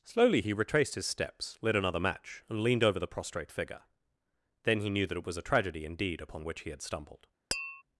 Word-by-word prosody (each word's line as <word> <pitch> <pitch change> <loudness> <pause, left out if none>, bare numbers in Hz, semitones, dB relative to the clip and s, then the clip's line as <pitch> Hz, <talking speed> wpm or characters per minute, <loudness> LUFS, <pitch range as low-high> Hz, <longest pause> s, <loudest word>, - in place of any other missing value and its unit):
Slowly 240 - +6
he 105 +1 -1
retraced 110 +1 +3
his - - -3
steps, - - -3
lit 110 -1 +3
another 90 -4 +2
match, 90 -1 -2
and 110 -1 -2
leaned 120 0 +5
over 105 -4 +6
the 90 - -3
prostrate - - -7
figure. - - -6 0.8
Then 110 -2 +4
he 105 - -1
knew 100 -1 +2
that 90 -1 -5
it 85 - -6
was 90 -1 -5
a 85 - -6
tragedy 85 -7 +2
indeed 85 +1 -3
upon 80 - -11
which 80 0 -7
he - - -8
had - - -11
stumbled. - - -9
100 Hz, 210 wpm, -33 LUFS, 85-110 Hz, 0.8 s, Slowly